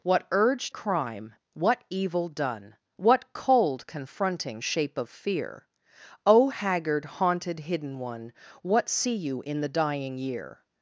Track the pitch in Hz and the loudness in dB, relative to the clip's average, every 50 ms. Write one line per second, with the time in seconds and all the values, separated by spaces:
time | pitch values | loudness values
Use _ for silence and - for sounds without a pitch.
0 | _ 175 180 - - _ 180 196 214 247 269 247 - - - - - 208 190 160 | _ 4 2 2 2 _ 2 4 4 4 4 0 -4 -10 -10 -8 -4 -2 0 0
1 | 131 120 113 101 110 113 - _ _ _ _ 151 165 208 247 - _ _ 185 190 | 0 -2 -6 -8 -10 -14 -18 _ _ _ _ 0 2 2 2 2 _ _ -4 -2
2 | 190 180 160 180 175 170 147 156 147 131 117 104 101 104 107 _ _ _ _ - | -2 0 0 -2 -2 -2 -4 -2 -2 -2 -2 -6 -10 -18 -20 _ _ _ _ 0
3 | 180 220 254 254 - _ _ - - - 262 247 202 151 131 127 - - - 151 | 4 4 4 4 2 _ _ -6 2 4 4 4 4 2 0 -4 -10 -12 -10 -10
4 | 135 131 - - 202 190 180 165 - 131 110 107 - - - 170 151 135 _ 131 | -10 -10 -6 -4 -2 -2 -2 -4 -6 -10 -8 -8 -6 -4 -2 -2 -2 -2 _ -6
5 | 120 110 - - - 202 196 156 113 52 - - _ _ _ _ _ _ _ - | -8 -8 -10 -8 -4 -4 -2 -2 -4 -6 -10 -16 _ _ _ _ _ _ _ -20
6 | - - - _ _ 202 214 233 262 269 254 - 208 196 185 175 160 156 151 151 | -20 -20 -20 _ _ 8 8 8 8 4 0 -4 -2 -2 -2 0 0 0 -2 -2
7 | 147 147 - - 190 180 175 175 - 180 170 160 143 160 180 160 151 139 135 131 | -4 -6 -4 0 2 2 2 0 -2 -6 -8 -8 -4 -4 -4 -4 -4 -6 -8 -6
8 | 127 123 117 117 113 113 _ _ - - - - - 180 202 233 214 - - - | -6 -8 -8 -8 -10 -14 _ _ -20 -20 -20 -12 -2 2 2 2 2 0 -4 -2
9 | - 254 233 208 170 139 135 127 - 143 147 151 147 143 139 165 156 147 147 143 | -2 -2 -2 -2 -2 -4 -4 -4 -4 -4 -2 -2 -2 0 0 0 0 0 0 -2
10 | 135 135 131 131 131 135 123 110 76 65 - _ _ _ _ _ | -4 -6 -6 -4 -4 -4 -4 -4 -8 -10 -14 _ _ _ _ _